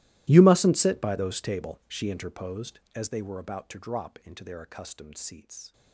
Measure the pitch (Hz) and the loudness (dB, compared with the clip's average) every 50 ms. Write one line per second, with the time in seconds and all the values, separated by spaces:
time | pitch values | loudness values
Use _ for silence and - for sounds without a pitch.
0 | _ _ _ _ _ - 139 170 185 190 180 - - 185 160 - - 190 - - | _ _ _ _ _ 8 10 10 10 10 8 6 4 2 2 2 0 -2 -2 -2
1 | - 107 98 95 98 95 92 - - 117 101 90 - 80 78 _ _ _ - - | -4 -4 -2 -2 -4 -4 -6 -8 -6 -6 -6 -6 -6 -10 -14 _ _ _ -10 -8
2 | 110 101 95 85 90 87 _ - 95 92 92 104 120 - _ - _ _ _ 117 | -6 -6 -6 -8 -10 -14 _ -10 -12 -10 -10 -10 -12 -14 _ -20 _ _ _ -10
3 | 113 - - 110 101 98 95 92 90 101 101 95 - _ - 95 - 113 120 117 | -10 -8 -8 -8 -8 -8 -12 -12 -10 -10 -12 -12 -12 _ -20 -16 -10 -8 -8 -8
4 | 87 78 _ - _ 90 87 - 90 90 90 85 82 _ - - - - - - | -8 -10 _ -20 _ -20 -20 -18 -16 -14 -14 -14 -16 _ -16 -16 -16 -16 -16 -18
5 | 76 76 76 - - - 90 78 73 _ - - - - _ _ _ _ | -20 -20 -18 -16 -16 -16 -16 -18 _ _ -20 -20 -20 -20 _ _ _ _